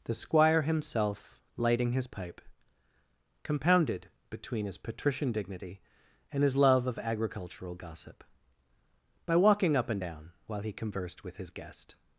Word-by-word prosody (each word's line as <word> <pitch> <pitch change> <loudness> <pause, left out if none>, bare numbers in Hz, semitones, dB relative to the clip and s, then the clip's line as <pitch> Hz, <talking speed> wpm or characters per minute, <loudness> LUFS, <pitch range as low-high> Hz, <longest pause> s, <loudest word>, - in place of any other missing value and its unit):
The 115 - -2
squire 160 +5 +5
himself, 115 -10 -1 0.2
lighting 120 +1 +2
his 130 0 0
pipe, 90 -7 -10 1.0
compounded 155 - +2 0.2
between 110 -5 -5
his 95 -1 -5
patrician 130 +3 -2
dignity 95 -3 -7 0.5
and 140 0 +1
his 135 -2 +3
love 130 -2 +6
of 125 -2 -3
agricultural 105 -5 -5
gossip, 85 -3 -12 1.0
by 165 -1 +2
walking 190 -4 +6
up 125 -2 0
and 105 -3 -1
down 85 -3 -8 0.2
while 105 -2 -5
he 110 0 -5
conversed 95 -6 -6
with - - -11
his - - -8
guest. - - -10
115 Hz, 140 wpm, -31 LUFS, 95-145 Hz, 1.0 s, love